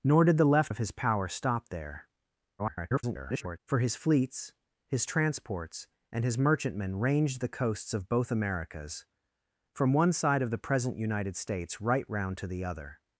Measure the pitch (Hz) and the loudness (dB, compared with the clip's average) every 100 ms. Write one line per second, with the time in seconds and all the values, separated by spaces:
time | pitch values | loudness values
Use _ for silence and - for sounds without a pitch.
0 | 131 156 170 160 147 143 156 110 110 - | 6 6 6 6 6 6 2 -2 -4 -2
1 | 123 107 92 - 131 117 _ 85 76 73 | 0 0 -2 -2 -2 -2 _ -8 -8 -12
2 | - _ _ _ _ _ 104 - 87 - | -16 _ _ _ _ _ -6 -6 -4 -4
3 | 120 82 67 - 90 85 _ 131 120 - | -4 -8 -6 -6 -6 -12 _ 0 0 -2
4 | 160 147 131 - - _ _ _ _ 127 | 2 2 0 -6 -14 _ _ _ _ -6
5 | - 160 156 147 - 92 80 - - _ | -2 0 0 -2 -6 -6 -6 -12 -18 _
6 | _ 120 123 117 139 156 135 95 95 95 | _ -2 0 2 4 4 2 -2 -4 0
7 | 123 147 151 131 127 - 120 104 - 107 | 2 2 2 0 -6 0 -2 -2 -4 -6
8 | 92 120 120 113 101 90 80 80 76 - | 0 0 2 0 0 -2 -6 -10 -10 -12
9 | _ _ _ _ _ _ _ - 131 143 | _ _ _ _ _ _ _ 0 2 4
10 | 175 170 151 139 123 110 - 135 123 101 | 4 2 2 2 0 -2 0 0 0 -2
11 | 110 104 98 92 - 95 85 - 107 131 | -2 0 -2 -6 -4 -4 -4 -6 0 0
12 | - 107 95 95 92 92 90 85 71 - | 0 -4 -2 -4 -6 -4 -4 -6 -10 -18
13 | _ | _